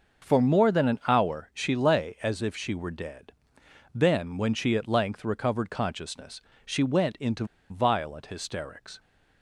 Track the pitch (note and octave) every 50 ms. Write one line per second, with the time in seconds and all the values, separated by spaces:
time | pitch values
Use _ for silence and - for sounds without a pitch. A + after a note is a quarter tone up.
0 | _ _ _ _ - - D3 C3 B2 C3 D#3 F#3+ A3 A3+ F#3 E3+ C#3 B2 A2+ -
1 | - - B2 A#2+ G#2 E2+ D2+ D#2 - _ _ - - - C3 B2 B2+ D3 - A2
2 | D#2 E2 - _ - A2 G#2+ F#2+ A2+ G#2+ - - - - G#2 F2 F2 F2+ E2 D#2
3 | F2 D2+ C2+ C2 - - _ _ _ _ _ _ _ - - - _ _ - A#2
4 | D3 F3+ E3 A2+ E2+ F2 F2 F#2 G#2+ A2 A2 - - B2 A#2 G#2+ - A2 A2+ A#2+
5 | G#2 F#2+ G#2+ - - A2+ G#2 - - B2 A2 A2+ A2+ - - - A2+ F#2 E2 -
6 | D#2+ - - - - - - - _ _ _ _ _ - - - C#3 C3 C3 F3+
7 | F#3 C3+ A2 - C3 A#2+ A2 - A#2 G#2 _ _ _ _ F#2 F#2 A#2+ A#2+ A#2 F#2
8 | D#2 D2+ C#2+ D#2 - - F#2 E2+ - - - F2 D#2 C#2 - - _ - - -
9 | _ _ _ _ _ _ _ _